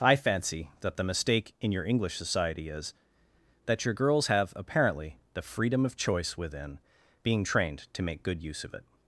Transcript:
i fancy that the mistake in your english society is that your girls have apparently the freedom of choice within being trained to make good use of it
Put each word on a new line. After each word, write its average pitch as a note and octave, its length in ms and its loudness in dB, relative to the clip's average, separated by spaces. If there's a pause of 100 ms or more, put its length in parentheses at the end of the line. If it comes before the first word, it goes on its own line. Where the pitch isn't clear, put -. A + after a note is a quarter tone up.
i C3 120 8
fancy F2+ 560 -2 (100)
that F#2+ 160 -2
the F#2+ 60 0
mistake G#2 580 0
in G#2+ 100 0
your F#2 140 0
english G#2+ 320 0
society E2 520 -2
is D2+ 260 -10 (720)
that A#2 180 0
your A#2+ 80 2
girls C#3 360 2
have G2+ 280 4
apparently F2+ 640 0 (140)
the F2+ 100 -6
freedom B2 420 0
of B2+ 120 -4
choice F2+ 400 -2
within D2 420 -8 (460)
being A2+ 180 2
trained E2+ 520 0
to F#2+ 80 -4
make E2 200 -4
good F2 180 -2
use D#2 220 -8
of - 100 -12
it - 120 -14 (220)